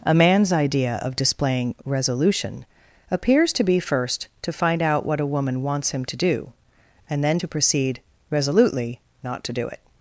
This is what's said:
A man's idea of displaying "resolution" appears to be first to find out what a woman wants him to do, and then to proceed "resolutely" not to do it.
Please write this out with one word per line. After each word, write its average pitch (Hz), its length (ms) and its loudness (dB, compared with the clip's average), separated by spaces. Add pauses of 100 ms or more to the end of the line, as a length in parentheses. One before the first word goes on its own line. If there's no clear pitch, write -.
A 160 100 4
man's 180 380 6
idea 139 500 0
of 127 140 -4
displaying 131 600 0 (100)
"resolution" 131 800 -2 (460)
appears 277 420 2
to - 100 0
be 180 160 2
first 127 480 -4 (140)
to - 100 -6
find 165 300 0
out 151 240 0
what 151 140 -2
a 147 60 0
woman 139 360 -2
wants 143 300 -4
him 131 140 -4
to - 120 -10
do, 147 360 -2 (560)
and 143 140 -2
then 156 140 2
to 170 120 -4
proceed 135 520 -2 (300)
"resolutely" 143 680 0 (220)
not 127 220 -8
to 123 80 -6
do 120 140 -4
it. - 120 -12 (220)